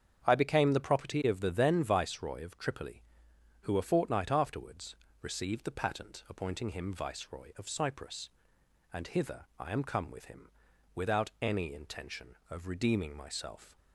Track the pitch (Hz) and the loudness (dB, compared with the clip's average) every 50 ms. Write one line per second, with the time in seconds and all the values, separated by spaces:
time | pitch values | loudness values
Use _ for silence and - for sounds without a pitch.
0 | _ _ _ _ - - 123 123 143 - - 156 147 143 139 135 - - 143 - | _ _ _ _ 6 6 6 6 6 6 6 6 8 8 6 4 4 4 2 2
1 | - - - 147 139 120 101 92 101 92 87 104 127 147 170 175 147 107 104 90 | 2 -2 -2 2 4 2 2 4 0 0 4 6 6 6 6 4 4 4 4 4
2 | 80 - - - - 73 65 62 80 87 - _ - - - - 76 64 58 - | 4 0 -4 -6 -6 -6 -6 -6 -8 -10 -10 _ -4 -4 -4 -4 -10 -10 -10 -14
3 | - - - - - - - - _ - _ - - - 101 98 92 - 165 170 | -20 -20 -20 -20 -20 -20 -20 -20 _ -20 _ -10 -2 0 0 0 2 4 4 4
4 | 170 - 120 101 95 - 135 151 147 - - - - - - - - - - _ | 4 4 0 0 2 2 2 2 2 0 -2 -12 -12 -12 -14 -14 -14 -14 -14 _
5 | - _ _ _ - 87 - - - 95 107 117 _ 156 139 - - 98 95 - | -20 _ _ _ -10 -8 -6 -4 -2 -2 -4 -4 _ -8 -4 -2 -2 -2 -2 -4
6 | - 82 - - - - - - 98 92 92 - 123 107 87 92 85 98 95 87 | -12 -14 -16 -18 -16 -16 -10 -6 -6 -4 -4 -4 -4 -4 -4 -4 -6 -6 -6 -6
7 | 78 67 67 - - - - 67 65 - - - - - - - 156 139 135 - | -6 -8 -6 -10 -12 -12 -12 -14 -14 -16 -16 -14 -12 -10 -4 -4 -4 -4 -4 -8
8 | - - - - - - _ _ _ _ _ _ _ _ _ _ _ _ - 87 | -14 -12 -12 -14 -14 -14 _ _ _ _ _ _ _ _ _ _ _ _ -8 -8
9 | 85 - - 180 147 - - 62 - _ _ - - 82 101 135 139 - - 107 | -8 -4 -2 -2 -2 -2 -6 -12 -14 _ _ -12 -8 -4 -4 -4 -4 -2 -4 -4
10 | 82 - 65 - - - - - - - _ _ _ _ _ _ _ _ _ - | -4 -4 -12 -16 -16 -16 -18 -20 -20 -20 _ _ _ _ _ _ _ _ _ -4
11 | 92 101 107 107 110 - _ _ 120 113 104 98 85 76 71 76 73 _ - - | 0 2 2 2 0 -2 _ _ -2 0 0 0 -2 -4 -6 -12 -12 _ -10 -12
12 | - - - - - 62 - _ _ _ 80 87 85 92 90 92 120 117 113 101 | -10 -10 -12 -12 -12 -16 -20 _ _ _ -10 -8 -6 -6 -2 2 4 4 4 4
13 | 85 76 73 73 67 69 - - - 62 53 - - - - _ _ _ | 0 -4 -8 -12 -12 -10 -10 -8 -8 -8 -12 -14 -18 -20 -20 _ _ _